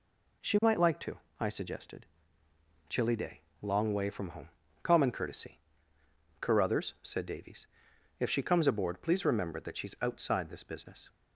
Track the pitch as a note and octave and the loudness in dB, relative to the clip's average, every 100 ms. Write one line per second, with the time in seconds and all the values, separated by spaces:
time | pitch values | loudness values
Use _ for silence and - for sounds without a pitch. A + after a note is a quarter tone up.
0 | _ _ _ _ - G#3 A3+ A3 E3+ - | _ _ _ _ 0 4 4 6 4 2
1 | - F2+ _ _ A2 - F2 E2+ - - | -6 -8 _ _ -4 -2 -6 -6 -8 -16
2 | - _ _ _ _ _ _ _ _ - | -18 _ _ _ _ _ _ _ _ 0
3 | A#2 A2+ E2 - _ _ G2+ G2+ A2 G2+ | 2 0 -2 -8 _ _ 0 2 2 0
4 | G2+ - F#2 D#2+ D2+ _ _ _ - E3+ | -2 -4 -8 -8 -16 _ _ _ 4 4
5 | C3+ - D#2+ - - - _ _ _ _ | 4 0 -6 -4 -10 -14 _ _ _ _
6 | _ _ _ _ - A2 F#2+ A2+ - - | _ _ _ _ 2 4 4 2 -2 -12
7 | - F#2+ F2+ D#2+ - - - _ _ _ | -6 -6 -4 -8 -10 -18 -18 _ _ _
8 | _ _ B2 - - F3 D3 G#2 F2+ F2 | _ _ -2 0 2 2 4 2 -2 -2
9 | - F#3 D#3+ A2+ E2+ D#2+ E2+ - G2+ - | -2 2 2 2 0 -4 -8 -8 -10 -4
10 | A#2+ A#2 - G#2 E2+ F2+ - D#2+ - - | -4 -4 -2 -2 -2 -10 -10 -12 -10 -12
11 | - _ _ | -12 _ _